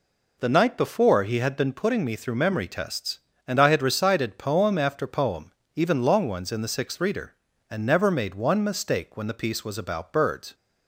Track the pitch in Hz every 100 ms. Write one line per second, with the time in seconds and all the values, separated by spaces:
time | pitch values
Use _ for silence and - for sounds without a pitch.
0 | _ _ _ _ 123 151 240 - - -
1 | 240 117 101 117 131 139 135 - 220 240
2 | 135 110 - 117 175 175 92 - - -
3 | - - _ _ - 127 143 151 131 -
4 | 190 185 120 - 139 160 208 185 139 -
5 | 135 - 131 82 76 _ _ - 170 147
6 | 123 202 147 90 92 113 110 - 120 -
7 | 185 104 - _ _ _ _ 107 110 170
8 | 202 156 101 95 123 202 208 190 - 113
9 | - - 107 113 113 110 107 104 95 82
10 | 82 156 135 67 - - _ _